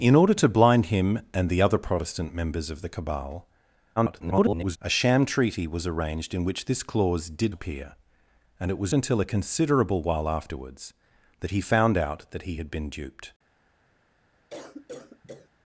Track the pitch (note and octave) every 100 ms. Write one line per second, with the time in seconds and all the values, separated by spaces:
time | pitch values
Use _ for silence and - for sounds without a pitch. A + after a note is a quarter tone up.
0 | A#2+ C#3+ F#3+ G#3 C3+ A2 A#2+ A#2+ F#2+ G#2
1 | F#2 G#2+ - F#2+ F2+ F2+ G2 F2+ - F2+
2 | E2 - D#2+ E2+ E2 D#2+ D#2 D2+ F2 -
3 | D#2 D2 C#2 E2+ - _ _ _ _ -
4 | A2+ - E2+ F#2 - E2+ F#2+ E2 F#2+ -
5 | B2 B2+ C3 - A#2 G2 E2 E2 F2 D#2+
6 | D#2 D#2+ E2 F#2 F2 F#2 - C3 - G#2+
7 | F#2+ F2 E2 D#2 A2+ F#2 - C#2 C#2 -
8 | _ _ _ _ _ _ F2+ - F#2+ C#3+
9 | - A#2 F#2 G#2+ - - D#3 C#3 F#2 F#2+
10 | D#2+ D#2+ D#2 D#2 - C#2 C2 C2 - _
11 | _ _ _ _ F2+ G2+ - A2+ A2+ F#2
12 | D2 D2+ - F#2 - D#2+ D#2 D#2+ D2+ D2+
13 | C2+ - - _ _ _ _ _ _ _
14 | _ _ _ _ _ - - D4 - -
15 | - - - - _ _ _